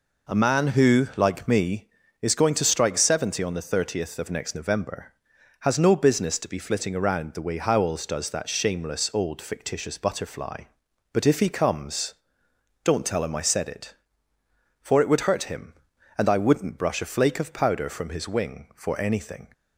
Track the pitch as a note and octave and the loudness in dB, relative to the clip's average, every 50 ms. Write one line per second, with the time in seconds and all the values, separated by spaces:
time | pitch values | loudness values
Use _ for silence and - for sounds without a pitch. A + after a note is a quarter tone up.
0 | _ _ _ _ _ - G2 G#2 A2+ A#2+ C3 C#3 D3 C#3+ - C3+ C3+ B2+ B2 B2 | _ _ _ _ _ -2 2 4 4 4 4 2 2 2 4 6 8 8 8 6
1 | C3+ C3 - - G2 G2 F#2 - - - A#2+ G#2+ F2+ F2 G2 G#2+ _ _ _ _ | 4 0 2 2 4 4 2 0 0 2 2 2 2 0 -2 -6 _ _ _ _
2 | _ _ _ _ - A2+ - - D#3 D#3 D3 - C#3+ - - - A#2+ G#2+ F#2 - | _ _ _ _ -2 -2 2 2 2 2 2 0 0 0 2 2 2 2 2 2
3 | - - D#3+ D#3 C#3 G2+ - - F#2 F2 F2 G2+ - - - F#2+ F2 - - F2+ | 2 2 2 2 0 -4 -2 -2 -4 -4 -4 -6 -4 0 0 0 0 0 -4 -6
4 | E2 - - - D#2+ - F2 D#2 - - - D#2 D#2 G2+ G#2 G#2+ E2+ - - - | -6 -6 -6 -8 -6 -4 -4 -6 -6 -6 -10 -6 -2 0 0 0 -2 -6 -10 -14
5 | - - _ _ _ _ _ _ _ _ _ _ - C3+ B2+ D3+ E3 F#3 G3 - | -16 -20 _ _ _ _ _ _ _ _ _ _ -2 0 2 4 4 4 4 6
6 | - C3+ B2 - F2+ E2 - - - - F2+ F#2 - - G#2+ G2 - G2 F#2 F#2 | 6 4 4 4 -2 -4 -4 -6 -6 -8 -10 -10 -2 -2 -2 -2 -2 -4 -2 0
7 | F#2+ G2+ F#2 F2 D#2 D#2 - F2 D#2 E2+ E2 D#2+ D#2+ A2+ A#2 A2 F#2+ E2 D#2+ D#2 | 0 0 0 0 -4 -6 -8 -6 -6 -4 -6 -2 0 2 2 4 2 2 -2 -4
8 | - - - D2 C#2+ - - D#2+ - - - - - G#2+ F#2+ F2 E2 D#2 D2 - | -6 -6 -6 -6 -6 -6 -8 -8 -8 -6 -4 0 0 0 0 -2 -6 -6 -4 -4
9 | - - - G#2+ F#2+ D#2+ D#2 - - - - - _ - - - - E2+ - - | -4 -2 -2 -2 -2 -2 -6 -10 -8 -10 -10 -8 _ -10 -8 -8 -8 -10 -10 -2
10 | - G2+ - - F#2+ - - - C#2 - - - - _ _ _ _ _ _ _ | -2 -2 -2 -2 -10 -8 -8 -10 -10 -10 -10 -14 -16 _ _ _ _ _ _ _
11 | _ _ _ A#2 - C#3 D3+ - G#3 F#3 - - D#3+ B2+ F2 D2+ C#2+ D2 - - | _ _ _ 2 4 4 4 4 0 -2 2 2 2 2 2 -2 -6 -8 -6 -6
12 | - - _ _ _ _ _ _ _ _ _ _ _ _ _ _ _ E3+ D3+ A2+ | -8 -8 _ _ _ _ _ _ _ _ _ _ _ _ _ _ _ 2 2 2
13 | - - G2+ F2 E2 D#2+ D#2 D2+ D2+ - - G2+ E2+ - - - - - _ _ | 0 -2 -2 -2 -2 -2 -4 -4 -2 -2 -2 -2 -4 -6 -10 -14 -16 -20 _ _
14 | _ _ _ _ _ _ _ _ _ _ _ _ _ _ _ _ _ - C#3 C#3 | _ _ _ _ _ _ _ _ _ _ _ _ _ _ _ _ _ 2 4 4
15 | D3 - D3+ C#3+ - - F#3 - - - E2+ - - - _ _ _ _ _ _ | 6 4 2 2 2 0 0 -2 -2 -8 -8 -10 -10 -18 _ _ _ _ _ _
16 | _ _ _ - A2 G#2 G2+ G2+ G2 A#2+ C#3+ - - D#2+ - - - E2+ - - | _ _ _ 0 2 4 4 4 4 4 4 2 2 -10 -4 -2 -2 -2 0 -2
17 | - - - A#2+ B2+ C#3+ C#3+ - D#3 - _ - C#3 A#2+ F#2 D#2 D2 C#2 - - | -6 -4 0 2 2 2 2 -2 -8 -8 _ 0 0 0 0 0 -4 -8 -6 -8
18 | F2 D#2+ E2+ E2 - F#2 G2 A#2 G2 C#2 C2 C#2+ D2 _ _ _ - - - - | -8 -6 -6 -8 -8 -4 -4 -4 -4 -4 -8 -14 -18 _ _ _ -6 -4 -4 -2
19 | G2 G#2 A2 G#2 - - - - - _ _ _ _ _ _ | 0 -2 -2 -2 -4 -10 -14 -14 -14 _ _ _ _ _ _